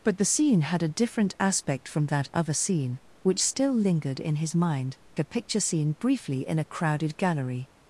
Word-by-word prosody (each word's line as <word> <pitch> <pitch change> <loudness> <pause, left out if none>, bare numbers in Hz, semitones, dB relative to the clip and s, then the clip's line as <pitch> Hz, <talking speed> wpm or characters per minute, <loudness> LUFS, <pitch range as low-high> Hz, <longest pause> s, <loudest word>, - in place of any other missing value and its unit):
But 215 -5 +2
the 200 - +2
scene 270 - +5
had 170 +4 -1
a 165 - +1
different 220 +2 0
aspect 155 -8 +1
from 150 -3 -1
that 145 -2 -1
other 170 -3 0
scene, 135 -7 0 0.2
which 185 -1 +3
still 270 0 +2
lingered 170 - +1
in 155 -2 -2
his 160 +1 -3
mind, 140 -6 0 0.2
a 160 - +1
picture 225 +2 -2
seen 155 -4 +1
briefly 155 - -2
in 160 - -1
a 155 - -1
crowded 155 -1 -2
gallery. 135 -8 -2
160 Hz, 190 wpm, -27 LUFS, 145-195 Hz, 0.2 s, scene